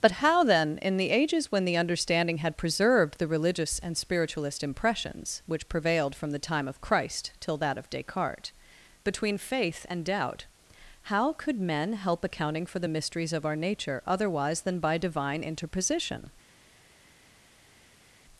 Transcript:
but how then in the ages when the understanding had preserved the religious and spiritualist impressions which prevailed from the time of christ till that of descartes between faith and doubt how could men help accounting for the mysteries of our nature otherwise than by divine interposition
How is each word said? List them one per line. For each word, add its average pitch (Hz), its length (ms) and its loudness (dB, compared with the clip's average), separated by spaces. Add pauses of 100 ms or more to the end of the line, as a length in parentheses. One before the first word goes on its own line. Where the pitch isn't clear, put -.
but 214 120 8
how 320 300 6
then 160 380 4
in 190 160 2
the 190 140 2
ages 302 400 2
when 190 140 2
the 175 120 2
understanding 170 640 2
had 160 180 -2
preserved 180 640 2
the 165 80 0
religious 165 520 0
and 170 160 -6
spiritualist 156 680 -2
impressions - 840 -4
which 160 240 -4
prevailed 160 460 2
from 147 160 -6
the 143 80 -4
time 147 280 -2
of 131 140 -10
christ - 580 -2
till 160 180 -2
that 143 200 0
of - 120 -12
descartes - 640 -6 (520)
between 208 340 0
faith 202 520 -2
and 175 160 -4
doubt 180 400 -2 (580)
how 233 300 2
could 277 280 -2
men 170 340 0
help 190 280 0
accounting 160 440 -2
for - 120 -8
the 170 100 -2
mysteries 160 460 -2
of 156 140 -2
our 151 100 0
nature 156 500 -4
otherwise 165 560 0
than 180 180 -2
by 160 180 2
divine 156 440 -2
interposition 185 920 -4 (2000)